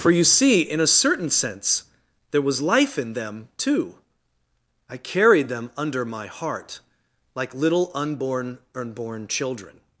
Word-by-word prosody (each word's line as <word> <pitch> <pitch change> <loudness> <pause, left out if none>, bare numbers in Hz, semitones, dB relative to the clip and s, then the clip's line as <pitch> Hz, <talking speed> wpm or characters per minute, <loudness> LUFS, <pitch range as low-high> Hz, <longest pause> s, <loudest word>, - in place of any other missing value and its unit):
For 170 - +3
you 170 0 +5
see, 195 - +7
in 155 +1 -5
a 160 - +2
certain - - +5
sense, - - +1 0.5
there 145 - +2
was 140 -2 -1
life 260 - +2
in 115 -4 -5
them, 110 -1 -10
too. 300 +5 -2 0.9
I - - -12
carried 185 - +3
them 120 -1 -8
under 145 -4 -4
my 110 -2 -10
heart, 95 - -9 0.6
like - - -6
little 170 +6 0
unborn 130 -4 -5 0.2
unborn 115 -3 -10
children. 130 -5 -6
140 Hz, 145 wpm, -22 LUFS, 120-170 Hz, 0.9 s, see